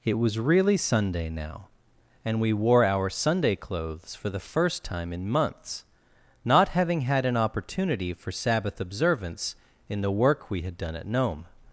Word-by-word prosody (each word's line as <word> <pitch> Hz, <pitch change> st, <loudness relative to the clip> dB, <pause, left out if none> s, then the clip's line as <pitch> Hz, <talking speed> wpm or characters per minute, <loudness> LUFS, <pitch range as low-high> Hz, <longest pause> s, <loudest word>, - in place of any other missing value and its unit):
It 110 Hz, -2 st, +1 dB
was 115 Hz, -1 st, +1 dB
really 190 Hz, -, +5 dB
Sunday 95 Hz, -, 0 dB
now, 80 Hz, -1 st, -9 dB, 0.6 s
and 110 Hz, 0 st, -1 dB
we 110 Hz, -1 st, +2 dB
wore 120 Hz, +3 st, +5 dB
our 95 Hz, 0 st, +1 dB
Sunday 155 Hz, -, +1 dB
clothes 80 Hz, -2 st, -8 dB
for 105 Hz, -, -5 dB
the 100 Hz, 0 st, -5 dB
first 165 Hz, -, -1 dB
time 85 Hz, -2 st, -6 dB
in 90 Hz, +3 st, -6 dB
months, 115 Hz, -, -2 dB, 0.6 s
not 185 Hz, +2 st, +7 dB
having 175 Hz, -2 st, +1 dB
had 135 Hz, 0 st, +1 dB
an 125 Hz, -1 st, +1 dB
opportunity 115 Hz, -, -1 dB
for 90 Hz, +2 st, -9 dB
Sabbath 110 Hz, +1 st, -1 dB
observance 100 Hz, -, -1 dB, 0.3 s
in 105 Hz, -, -4 dB
the 100 Hz, 0 st, -1 dB
work 130 Hz, +9 st, +2 dB
we 95 Hz, -4 st, -3 dB
had 90 Hz, 0 st, -8 dB
done 80 Hz, -2 st, -6 dB
at -, -, -9 dB
Nome. 110 Hz, -8 st, -1 dB
105 Hz, 170 wpm, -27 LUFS, 90-130 Hz, 0.6 s, not